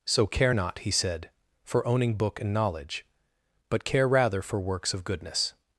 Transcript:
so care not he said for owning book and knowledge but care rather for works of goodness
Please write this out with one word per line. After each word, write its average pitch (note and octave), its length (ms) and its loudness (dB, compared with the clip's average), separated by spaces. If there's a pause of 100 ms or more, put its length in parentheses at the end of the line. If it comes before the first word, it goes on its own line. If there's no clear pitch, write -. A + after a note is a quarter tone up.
so A2 220 2
care B2+ 260 2
not F#2+ 280 -2
he G2+ 120 -4
said E2+ 380 -2 (340)
for - 220 0
owning A#2+ 300 2
book G#2 240 -2
and G#2 140 -2
knowledge F2+ 520 -2 (640)
but A2 140 0
care C3+ 240 2
rather A#2+ 340 4
for - 180 -4
works F#2 340 -4
of F#2 100 -6
goodness E2 500 -4 (240)